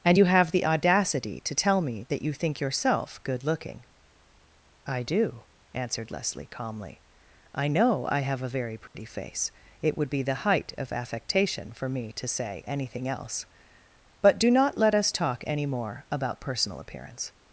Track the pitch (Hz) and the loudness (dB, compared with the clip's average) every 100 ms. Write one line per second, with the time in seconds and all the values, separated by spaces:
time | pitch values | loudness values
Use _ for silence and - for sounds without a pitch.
0 | 175 180 185 185 170 180 160 160 175 190 | 6 8 8 6 4 2 2 2 4 4
1 | 190 139 110 76 - 139 202 196 151 110 | 2 -2 -4 -8 -4 0 2 2 0 -4
2 | - 143 151 143 160 147 139 - 269 160 | -4 -4 -2 -2 -4 -2 -4 0 0 0
3 | - - - 127 139 160 - - - _ | -2 -8 -6 -2 -2 -2 -6 -14 -18 _
4 | _ _ _ _ _ _ _ _ - 127 | _ _ _ _ _ _ _ _ -6 -6
5 | 120 180 170 117 - _ _ 131 123 - | 0 0 0 -2 -20 _ _ -6 -4 -6
6 | 113 - - - - - 113 110 92 - | -6 -6 -6 -8 -12 -10 -8 -8 -10 -14
7 | _ _ _ _ _ - 143 151 247 156 | _ _ _ _ _ -4 0 4 4 2
8 | - 143 135 131 127 127 117 110 - - | 0 0 0 -2 -2 -4 -4 -8 -12 -14
9 | 107 - - - - - - - 156 147 | -10 -8 -8 -6 -8 -10 -20 -2 -2 0
10 | 139 143 131 131 208 185 - - 131 120 | -2 0 -2 -2 2 0 0 -10 -6 -6
11 | 120 113 - 190 196 - 87 110 131 131 | -4 -8 0 0 2 -2 -10 -6 -4 -4
12 | 110 - 123 - 113 95 - 139 131 123 | -6 -8 -6 -6 -6 -8 -6 -4 -4 -4
13 | 127 131 117 - - _ - - _ _ | -4 -6 -8 -10 -12 _ -20 -20 _ _
14 | _ _ 202 180 226 247 269 - 220 208 | _ _ 6 6 6 6 4 4 4 4
15 | 202 - 156 120 - 147 143 127 110 127 | 2 0 -2 -2 -2 -2 0 -2 -4 -8
16 | - 143 127 - - 123 104 76 - 64 | -6 -4 -2 -4 -6 -4 -4 -6 -12 -12
17 | 62 120 - _ _ | -14 -12 -12 _ _